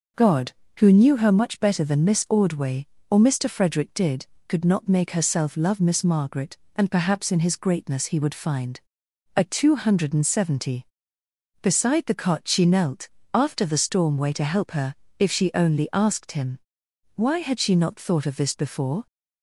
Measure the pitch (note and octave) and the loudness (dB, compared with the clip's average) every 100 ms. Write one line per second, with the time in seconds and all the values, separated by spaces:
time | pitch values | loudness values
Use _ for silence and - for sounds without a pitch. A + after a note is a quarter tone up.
0 | _ - A3+ C#3+ B2 _ - - G3+ G3 | _ 2 2 2 -2 _ -20 4 6 8
1 | B3+ C4+ A3 G3 A#3+ - G#3 G3 D3 D3 | 6 4 2 2 0 0 -2 0 0 2
2 | E3+ G#3+ - G#3+ F#3+ D3+ C3+ C3 C#3+ - | 2 0 0 0 2 0 -4 -4 -8 -20
3 | _ G#3 A#3+ - C4 - F#3 D3+ D3 - | _ 4 4 2 -4 0 0 0 -4 -2
4 | F3 C3 - - - E3+ F3 G3 - F#3 | -2 -2 -10 -20 -6 0 2 0 2 0
5 | F3 F3 D#3+ F3 D3+ - E3+ G#3 F3 E3+ | 0 -2 -2 0 -2 0 -2 2 0 2
6 | F3 D#3+ C#3 C3+ C3+ - - - G3+ F#3 | 0 0 -2 -6 -8 -14 -12 -4 0 0
7 | E3+ G3+ - E3+ F3 - G3 F3 - C3+ | 0 -2 -2 0 0 -2 -2 -4 -4 -6
8 | - D#3+ D3 - E3 C3+ B2 B2+ _ _ | -4 -2 -2 -4 -6 -4 -6 -12 _ _
9 | _ _ _ - - - D4 C#4 A3 F#3+ | _ _ _ -2 -2 0 0 2 2 0
10 | D3 D3+ D3+ - E3+ C3+ - B2+ - _ | 2 0 0 -2 -2 -2 -4 -8 -10 _
11 | _ _ _ _ _ _ F#3+ - A#3 D#4 | _ _ _ _ _ _ -2 0 0 0
12 | - G#3+ F#3 D#3 - - F3 F#3 D#3+ - | -2 -4 -2 -2 -2 2 4 4 0 -6
13 | - - _ A3+ D4 - F3+ D3+ - G3 | -16 -20 _ -2 -2 -2 -4 -2 -2 0
14 | D#3+ C#3+ C#3+ C#3+ D3 G3 F3+ D3+ C3+ - | 0 0 -4 -4 -2 -2 -4 -6 -6 -10
15 | - _ G3 - F3+ F3+ E3+ D3+ D3+ F#3+ | -20 _ -2 0 -2 0 0 0 -2 0
16 | G#3 - - D3 C3 C3 _ _ _ _ | -2 -2 -8 -8 -6 -10 _ _ _ _
17 | _ - A#3+ E4+ C#4+ B3+ - F3 E3 - | _ -4 -2 -2 -4 -4 0 2 0 -4
18 | - E3 C#3+ C3+ C#3+ - C#3+ - C3 E3 | -4 -2 -2 -4 -6 -4 -8 -4 -4 -6
19 | - _ _ _ | -8 _ _ _